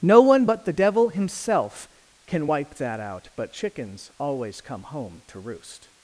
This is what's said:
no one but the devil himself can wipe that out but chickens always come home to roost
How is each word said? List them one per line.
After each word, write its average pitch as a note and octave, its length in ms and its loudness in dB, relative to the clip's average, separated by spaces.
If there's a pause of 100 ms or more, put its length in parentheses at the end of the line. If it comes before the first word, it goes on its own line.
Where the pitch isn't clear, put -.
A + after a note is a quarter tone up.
no G#3 200 10
one C4+ 240 6
but A3 200 0
the F#3 80 -4
devil G3+ 400 2
himself F3 800 -4 (380)
can D#3 220 -2
wipe D3 280 -2
that A#2 240 -6
out G2+ 360 -12
but A2+ 180 -8
chickens A2+ 680 -10
always C3+ 420 -6
come G2+ 220 -14
home G#2 440 -12
to - 120 -18
roost - 500 -16 (140)